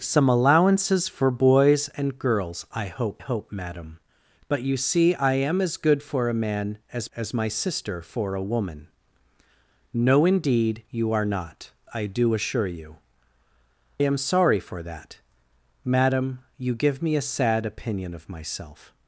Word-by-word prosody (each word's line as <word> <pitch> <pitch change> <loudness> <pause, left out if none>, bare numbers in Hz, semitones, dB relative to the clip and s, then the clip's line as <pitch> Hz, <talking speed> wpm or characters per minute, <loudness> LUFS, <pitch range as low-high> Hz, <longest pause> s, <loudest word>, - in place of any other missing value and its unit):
"'Some 150 -3 +4
allowances 180 - +5
for 135 - +1
boys 135 +3 +5
and 140 -2 -4
girls, 105 -10 -2
I 110 -3 -4
hope 105 +4 -6
hope, 115 -6 -6
Madam; 85 -5 -10 0.5
but 145 -3 -1
you 135 +1 -1
see 170 +7 +4
I 135 -3 +2
am 140 +7 0
as 185 -5 0
good 150 -2 +2
for 135 -5 -2
a 120 - -1
man 105 -2 -3 0.2
as 120 -2 -4
as 115 -1 -6
my 110 -3 -1
sister 105 - -3
for 100 +2 -5
a 95 - -4
woman.' 95 -8 -4 1.1
"'No 130 +6 +5
indeed, 120 - +1
you 115 -1 -2
are 105 -1 +1
not, 95 -6 -6 0.2
I 110 -2 -3
do 115 +3 +1
assure 110 +1 -1
you.' 80 -3 -10 1.0
"'am 140 -1 +2
sorry 170 - +3
for 85 -1 -10
that. 85 -2 -13 0.7
Madam; 130 0 +1 0.2
you 125 -1 -2
give 140 +3 0
me 160 -2 0
a 145 - +1
sad 115 -5 0
opinion 95 -5 -6
of 80 -1 -14
myself.'" 80 -4 -9
120 Hz, 155 wpm, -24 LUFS, 105-140 Hz, 1.1 s, allowances